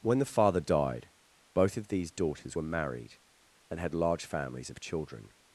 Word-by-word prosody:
When 120 +2 +5
the 140 - +4
father 100 -7 +5
died, 70 -4 +1 0.4
both 95 +5 +4
of 105 -3 -6
these 90 -5 -1
daughters 80 - -3
were 85 - -2
married 75 -7 -4 0.5
and 80 - -6
had 85 0 -3
large 85 -1 +1
families 65 -3 -5
of - - -14
children. 80 -3 -7
85 Hz, 175 wpm, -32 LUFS, 75-95 Hz, 0.5 s, When